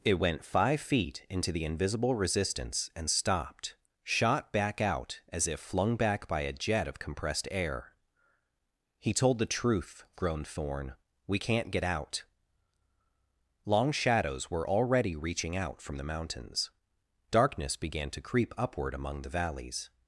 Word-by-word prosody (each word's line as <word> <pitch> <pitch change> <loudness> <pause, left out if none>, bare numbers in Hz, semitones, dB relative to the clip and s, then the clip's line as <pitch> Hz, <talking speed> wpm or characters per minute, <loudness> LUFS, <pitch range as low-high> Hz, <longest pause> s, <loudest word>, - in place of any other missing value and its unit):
It - - +6
went - - +1
five - - +3
feet - - 0
into 90 -1 -1
the 85 -1 -2
invisible 95 +11 +1
resistance 95 - +1
and 80 -2 -8
stopped, 75 - +1 0.3
shot - - +3
back 105 -1 +1
out - - -1
as - - +2
if - - -3
flung 115 +2 +1
back 110 -3 +1
by 80 -3 -1
a 70 -1 -3
jet 110 +11 +1
of - - -9
compressed - - -3
air. 80 -10 -3 1.0
"He 110 - 0
told 130 +1 +5
the 115 - +2
truth," 115 -7 0
groaned 80 -5 -2
Thorn. 70 -3 -6 0.3
"We 100 - +2
can't 115 +4 +1
get 90 -2 0
out!" 90 -4 -2 1.4
Long 105 +7 +4
shadows 110 - +2
were 85 -1 -2
already 120 -4 +3
reaching 85 +2 -2
out 95 -3 -4
from 70 - -8
the 70 +2 -7
mountains. 80 -5 -3 0.6
Darkness - - +4
began 75 -3 -5
to - - -7
creep 120 -4 +1
upward 65 +1 -3
among 70 0 -7
the 70 - -10
valleys. 75 -8 -4
90 Hz, 150 wpm, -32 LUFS, 75-105 Hz, 1.4 s, It